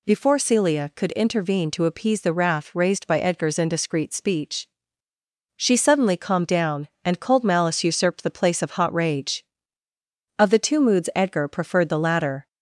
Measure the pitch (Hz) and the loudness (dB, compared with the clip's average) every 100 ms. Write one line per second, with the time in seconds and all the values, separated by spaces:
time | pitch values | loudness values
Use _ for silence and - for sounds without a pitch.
0 | - 208 277 285 - 220 185 151 143 - | 0 2 2 0 2 2 2 0 -4 -6
1 | 190 - 220 226 185 190 160 - 165 - | -4 -2 0 0 -2 -2 -2 0 -2 0
2 | 220 214 180 165 175 156 - 175 180 196 | -2 0 -2 0 0 -2 -4 -2 0 0
3 | - 156 180 175 156 151 165 165 - 165 | -2 0 0 -2 -2 0 -2 -2 -2 -4
4 | 151 - - 170 143 - - _ _ _ | -4 -4 -2 -4 -4 -10 -12 _ _ _
5 | _ _ _ _ _ _ - 247 - 294 | _ _ _ _ _ _ 0 2 4 4
6 | 226 175 - 185 170 175 160 147 147 _ | 2 0 -2 -2 0 0 0 -4 -10 _
7 | 180 175 - 262 233 175 165 - 170 - | -4 -4 0 2 4 2 0 0 -2 0
8 | 180 - 160 - 180 170 156 - 170 170 | 0 0 -8 0 0 0 -4 -2 -2 0
9 | 165 139 135 - _ _ _ _ _ _ | -2 -2 -4 -10 _ _ _ _ _ _
10 | _ _ _ - 208 220 - 302 254 190 | _ _ _ 0 4 4 2 2 4 2
11 | 165 - 190 160 143 - 165 185 165 156 | 0 -2 -2 -2 -4 -6 -2 0 0 0
12 | 165 165 147 135 - _ | 0 0 -2 -6 -14 _